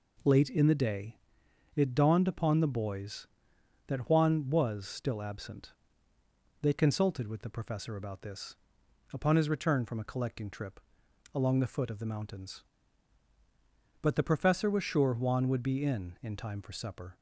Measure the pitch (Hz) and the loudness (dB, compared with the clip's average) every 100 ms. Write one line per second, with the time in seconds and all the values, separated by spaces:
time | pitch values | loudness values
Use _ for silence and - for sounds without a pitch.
0 | _ _ 147 135 143 214 147 151 120 101 | _ _ 4 6 4 4 4 4 0 -2
1 | 104 - _ _ _ _ _ - 139 123 | -8 -16 _ _ _ _ _ 0 0 4
2 | 147 175 185 - 160 156 156 120 107 98 | 4 6 2 0 2 4 2 0 -2 -4
3 | 101 - - _ _ _ _ _ - 131 | -8 -12 -18 _ _ _ _ _ -6 -6
4 | - 160 160 160 131 165 123 104 98 - | 2 4 4 2 2 2 2 -2 -8 -6
5 | 139 107 104 104 - 92 - _ _ _ | -4 -4 -6 -8 -12 -14 -16 _ _ _
6 | _ _ _ _ _ _ 147 - 151 - | _ _ _ _ _ _ -2 2 2 4
7 | 190 - 107 110 113 - 107 104 - 104 | 0 0 -8 -8 -8 -10 -8 -8 -8 -10
8 | 98 95 104 98 - - _ _ _ _ | -8 -10 -12 -12 -14 -18 _ _ _ _
9 | _ 135 147 160 151 156 170 135 113 113 | _ -4 4 4 4 0 2 2 0 -6
10 | 107 127 120 - 104 - 98 - _ _ | -6 -4 -4 -4 -10 -8 -10 -12 _ _
11 | _ _ - 143 131 131 127 - 120 104 | _ _ -8 0 2 2 0 -2 -4 -4
12 | 110 107 104 98 95 - _ _ _ _ | -6 -4 -8 -10 -12 -16 _ _ _ _
13 | _ _ _ _ _ _ _ _ _ _ | _ _ _ _ _ _ _ _ _ _
14 | 151 143 - 156 185 175 208 202 - 151 | 0 0 0 2 4 2 0 0 0 2
15 | 135 120 123 127 127 131 123 131 143 117 | 2 2 0 2 2 0 0 -2 -2 -2
16 | 90 85 113 104 110 101 - - 104 - | -6 -10 -8 -8 -6 -8 -10 -10 -10 -10
17 | 90 - | -14 -12